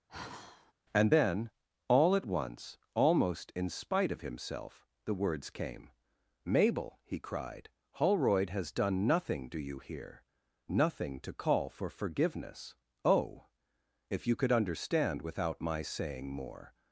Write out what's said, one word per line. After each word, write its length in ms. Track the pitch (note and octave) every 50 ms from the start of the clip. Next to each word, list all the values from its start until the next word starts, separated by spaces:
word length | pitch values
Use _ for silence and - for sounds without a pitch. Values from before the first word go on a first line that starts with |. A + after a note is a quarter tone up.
| _ _ - - - - - - - - - - _ _ _ _ _ _ -
And 180 | G#2 G#2+ G#2
then, 420 | D#3+ D#3+ C3 G2 F2 G2 A#2 A#2 _ _ _ _ _ _ _
all 280 | - B2 C3 D#3 F3+ F#3+
at 100 | G3 D#3+
once, 520 | A2+ F2+ D#2+ C2 A#1+ A#1 - - - - _ _ _ _
almost 580 | A2 B2+ D#3 F3 D#3+ G#2+ F2+ E2+ - - - _
in 140 | F#2 F#2 F2
spite 420 | - - - _ F#3+ G3 G3 C3
of 100 | F2 -
himself, 640 | - C2+ B1 A#1+ - - D2+ A#1 G#1+ A1 - - _ _ _ _ _
the 100 | A2 G#2+
words 340 | F2+ G2 F2+ D#2+ D2+ - -
came: 420 | _ - F#2 C2 A#1 A1 A#1 - _ _ _ _ _ _ _ _ _ _ _
'Mabel,' 540 | F2 G#2 C#3+ F#3+ A#3 F3 G#2 C#2 A1 - _ _
he 160 | _ F#2+ D#2+
cried, 500 | - - - D#2 C2+ A#1+ A1 G#1+ _ - _ _ _ _ _
'Holroyd 560 | - C#3+ F3+ G#3 F#3 C#3 A2+ G2+ F#2+ G2 F2+
has 220 | F#2+ G2+ F2 -
done 360 | _ - G#2+ G2+ F#2+ F#2 G2
nothing 400 | A#2 D#3 F3+ - - F#2 C#2+ C2
do 120 | B1 - D#2+
you 200 | C#2+ C#2 C#2 C2
hear? 460 | - - E2 C#2+ A1+ G1+ G1+ - _ _ _ _ _ _ _ _ _
nothing 540 | - F2 A2 D3 E3+ - - F2 C#2+ C2+ C#2
to 100 | - -
call 380 | - - - D#3 C#3+ G2+ C#2+ C#2
for 200 | - - G2 E2+
forgiveness... 840 | - - G#2+ F2+ D#2+ - D3+ E3+ - E2+ C2 G1+ - - - - - _ _ _ _ _ _
oh, 400 | D3+ G3 D3 D2 G#1+ G#1 - - _ _ _ _ _ _ _ _ _ _ _ _ _
if 180 | G#2 F2+ -
you 80 | A#2 A#2+
could 160 | - B2+ A#2+
understand 720 | B2 A#2 G#2+ F2 E2 - - - - D#3+ C#3+ F#2+ D2 C#2
without 400 | D#2 D#2+ - - F2+ E2 D#2+ _
my 200 | - E2 D#2+ D#2
saying 480 | D#2 - - - F2+ D2+ C#2 B1+ C2 C#2
more!' 440 | C#2 C#2+ C2 A#1 G1+ G1+ G1+ - _ _ _ _